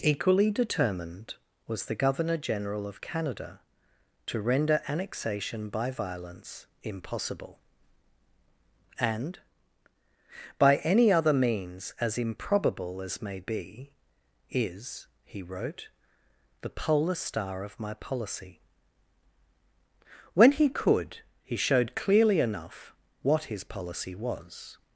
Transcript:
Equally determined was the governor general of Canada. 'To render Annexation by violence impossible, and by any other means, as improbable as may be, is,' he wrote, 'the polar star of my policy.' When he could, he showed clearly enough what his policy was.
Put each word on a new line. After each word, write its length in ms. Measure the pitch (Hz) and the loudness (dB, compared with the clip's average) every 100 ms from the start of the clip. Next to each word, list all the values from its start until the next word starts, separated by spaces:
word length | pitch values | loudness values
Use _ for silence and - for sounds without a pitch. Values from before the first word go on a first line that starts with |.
Equally 460 | 151 147 - 185 214 | 2 2 4 4 4
determined 840 | 208 233 - 120 92 85 90 110 - _ _ - | 2 0 2 2 0 -6 -10 -12 -16 _ _ -6
was 180 | 110 | -6
the 80 | - | -4
governor 420 | 110 135 135 165 | 0 2 2 -2
general 520 | 165 - 104 101 104 101 | -2 -2 -2 -2 -4 -6
of 140 | - | -8
Canada. 580 | - 165 156 110 85 98 _ _ _ _ _ _ | -6 -4 -4 -4 -10 -14 _ _ _ _ _ _
'To 160 | - 113 | -6 -2
render 400 | 104 135 151 151 - | 0 2 2 0 0
Annexation 840 | 151 190 - - 104 - 110 107 | -4 -4 -6 -4 -4 -4 -6 -4
by 220 | 110 127 | -2 -4
violence 760 | 127 95 90 87 101 - - - _ | -4 -6 -6 -10 -12 -14 -16 -18 _
impossible, 800 | 117 98 - 117 - 92 - - _ _ _ _ _ _ _ _ _ _ _ _ _ - | -8 -8 -6 -6 -4 -8 -10 -16 _ _ _ _ _ _ _ _ _ _ _ _ _ -2
and 440 | 120 110 147 180 _ _ _ _ _ _ _ _ _ - - - | -2 0 -4 -8 _ _ _ _ _ _ _ _ _ -18 -18 4
by 200 | 139 139 | 6 6
any 340 | 160 214 233 | 2 4 6
other 220 | 175 156 | 6 4
means, 600 | 139 127 107 90 90 - - | 4 2 0 -4 -10 -12 -4
as 180 | 117 113 | -2 0
improbable 840 | 117 110 - 202 156 95 90 92 | -2 -4 0 2 2 0 -6 -6
as 220 | 92 - | -6 -6
may 200 | 101 95 | -6 -6
be, 500 | 92 110 87 107 139 _ _ _ _ _ _ | -4 -4 -6 -14 -16 _ _ _ _ _ _
is,' 560 | 131 104 90 123 - - _ | -2 -2 -4 -10 -12 -14 _
he 200 | _ 101 | _ -10
wrote, 460 | 90 92 123 - - _ _ _ _ _ _ _ | -8 -6 -6 -8 -16 _ _ _ _ _ _ _
'the 80 | - | -10
polar 440 | - - 151 165 | -6 2 2 2
star 480 | 175 - 110 98 95 | -2 -4 -4 -4 -4
of 160 | 101 - | -8 -6
my 140 | 107 | -8
policy.' 680 | 107 - 131 107 - 82 90 _ _ _ _ _ _ _ _ _ _ _ _ _ _ - - - | -8 -6 -4 -4 -8 -10 -18 _ _ _ _ _ _ _ _ _ _ _ _ _ _ -20 -20 -4
When 200 | - 254 | 8 8
he 160 | 285 294 | 8 2
could, 500 | - 196 104 82 - - _ | 4 4 4 2 -12 -20 _
he 140 | _ 113 | _ -4
showed 380 | - 131 120 | 2 4 2
clearly 440 | - - 208 220 190 | -2 4 4 6 4
enough 560 | 117 95 80 - - _ _ _ | 2 0 -8 -16 -20 _ _ _
what 240 | 135 156 | 0 0
his 180 | - 101 | 0 -8
policy 520 | - 101 90 87 - | -6 -6 -6 -6 -6
was. 640 | 92 120 117 87 - - - _ | -6 -4 -6 -8 -16 -16 -20 _